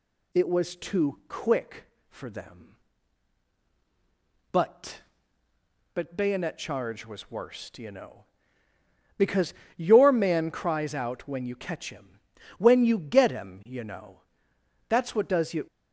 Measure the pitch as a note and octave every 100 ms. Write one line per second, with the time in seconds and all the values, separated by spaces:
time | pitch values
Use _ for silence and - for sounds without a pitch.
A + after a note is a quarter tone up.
0 | _ _ _ F3+ E3+ F3 E3+ - - G3
1 | C#3+ - _ - A3+ G3 - - - _
2 | _ - B2+ G2+ F2 F2 A#2+ _ _ _
3 | _ _ _ _ _ _ _ _ _ _
4 | _ _ _ _ _ F3+ D#3+ - - -
5 | _ _ _ _ _ _ _ _ _ -
6 | E3 F3 G3+ G3 E3 - - C#3 A#2+ G#2+
7 | A2+ G#2 - A2+ F2+ - - - A2 G2
8 | - A2+ _ _ _ _ _ _ _ _
9 | _ - G3 G3 F3 - - - E3 A3+
10 | C#4 B3 G3 E3+ D#3+ - F3+ D#3 D3+ C#3
11 | A#2+ B2+ - C3+ B2 B2 - C3 - G2+
12 | G2 - _ _ - - G#3+ B3+ A#3 A3+
13 | D3 B3+ B3 B2 G2 F#2+ A2 B2+ A2 F#2
14 | G#2 F#2+ _ _ _ _ _ _ _ A#3
15 | A#3+ A3 F#3 F3+ D#3+ D#3+ - _ _